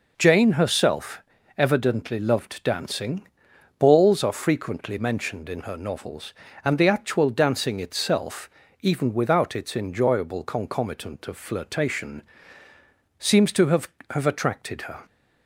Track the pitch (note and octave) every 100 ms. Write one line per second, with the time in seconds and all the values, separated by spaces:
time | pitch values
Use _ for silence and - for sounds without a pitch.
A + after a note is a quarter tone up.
0 | _ - E3+ E3+ A#3 D3+ D#3 - C#3+ D2
1 | - - _ _ _ - C#3 C#3+ B2+ A2+
2 | - A2+ G#2+ A2+ - - - F#2 F#2+ -
3 | G#2 F3+ - _ _ _ _ _ C#3 D3+
4 | G3 G3 A2 - - - - F2+ - G2+
5 | A#2+ A2+ - F2 E2 F2 G#2+ F2 G2+ F2
6 | - D2+ - _ - - C#3+ D3 E3+ G3+
7 | - - C#3+ A#2 D3 C3 C3 G2+ F2 -
8 | - E3 - - - _ _ _ F#3+ E3
9 | C3 A2 A#2+ E3+ - A2 - A#2+ G2 F#2
10 | B2 A#2 E2+ F2+ - A#2+ A#2+ - A2 D#2
11 | - D2 - - - G2+ - - D3 -
12 | D2 D2 _ _ - - - - _ _
13 | _ _ - G#3 G#3 - D#3+ E3 - _
14 | - D3 C#3 - C3+ G#2 - - - -
15 | - _ _ _